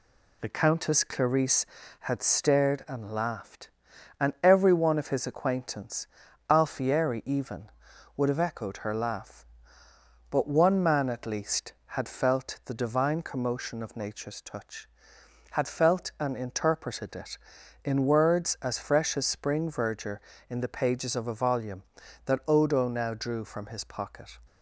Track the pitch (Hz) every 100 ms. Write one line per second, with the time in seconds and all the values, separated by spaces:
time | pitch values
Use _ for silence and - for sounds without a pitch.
0 | _ _ _ _ 113 - 156 160 - 151
1 | - - 123 135 131 - - - - -
2 | - 120 - - - 143 139 139 - 127
3 | 104 110 113 110 - - - _ _ -
4 | - _ 139 - 185 190 190 175 160 156
5 | - 131 127 - 135 127 - 107 104 -
6 | - _ - _ - 156 156 - 131 151
7 | 160 117 - 139 131 90 107 - - -
8 | - - 139 143 170 - 104 - 110 110
9 | 117 101 - - - - - - - _
10 | _ _ _ 139 131 147 180 196 175 147
11 | 131 120 117 107 98 - - _ _ -
12 | 117 - 131 131 - - - 117 120 123
13 | 139 160 - 131 123 123 - 113 110 117
14 | 104 - - - - 101 - - - _
15 | - - - _ - - 139 - 165 180
16 | - - 143 120 127 - 160 156 123 -
17 | 101 90 - - - - - - - 139
18 | 135 151 160 175 170 - 131 - - 147
19 | 156 147 - - 143 147 165 147 113 110
20 | 107 101 - - _ 123 120 - 127 127
21 | 127 127 113 107 127 123 110 95 - -
22 | - - - 139 - 151 151 139 123 120
23 | 117 110 120 117 110 107 104 113 - -
24 | 101 - 101 - - _